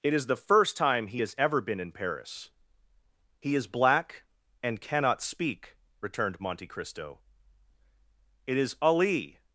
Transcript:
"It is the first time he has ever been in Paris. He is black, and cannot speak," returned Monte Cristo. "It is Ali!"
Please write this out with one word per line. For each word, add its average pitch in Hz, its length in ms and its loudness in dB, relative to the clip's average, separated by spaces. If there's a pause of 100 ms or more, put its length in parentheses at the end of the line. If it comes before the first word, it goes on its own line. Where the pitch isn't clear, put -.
"It 147 100 2
is 143 120 0
the 123 120 0
first 202 400 4
time 123 300 2
he 120 140 -6
has 110 180 -2
ever 143 240 2
been 98 180 -4
in 87 120 -6
Paris. - 600 -8 (880)
He 143 160 -2
is 123 120 0
black, 131 560 2 (380)
and 117 200 -2
cannot 143 420 0
speak," - 540 -8 (240)
returned 98 400 -4
Monte 92 260 -6
Cristo. 78 540 -12 (1300)
"It 131 120 -2
is 135 240 0
Ali!" 165 580 2 (140)